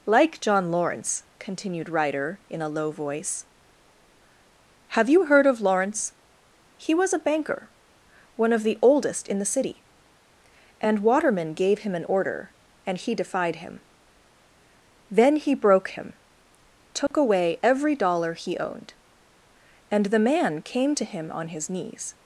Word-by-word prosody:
"Like 300 +10 +4
John 195 -6 +1
Lawrence," 170 -1 -2
continued 180 -4 -8
Ryder, 155 +2 -2
in - - -8
a 155 - -4
low 155 0 -4
voice. 150 +3 -5 1.4
"Have 225 +2 +2
you 355 +3 +6
heard 285 -1 +7
of 265 -5 +3
Lawrence? 190 +2 0 0.6
He 320 - -1
was 375 +2 +2
a 360 - +1
banker 305 -1 -3 0.7
one 230 +1 +3
of 230 -2 +1
the 220 -1 -1
oldest 280 0 +4
in 210 - -3
the 200 0 -1
city. 265 -1 -3 1.0
And 215 -2 +1
Waterman 225 - +3
gave 190 +5 +1
him 210 -2 -6
an 170 -2 -5
order, 190 -1 -2 0.3
and 190 -1 -3
he 235 +6 -4
defied 180 -4 -3
him. 170 - -16 1.3
Then 235 +9 +6
he 295 -2 0
broke 200 -7 +4
him; - - -12 0.8
took 285 +1 -2
away 190 - +2
every 265 +7 +3
dollar 175 -8 0
he 170 +1 -7
owned. - - -9 1.0
And 210 -1 +2
the 220 +1 +3
man 260 - +1
came 265 +6 -1
to 245 -4 -2
him 165 -6 -10
on 165 -1 -8
his 155 -1 -7
knees. 220 +6 -8
205 Hz, 145 wpm, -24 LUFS, 175-265 Hz, 1.4 s, heard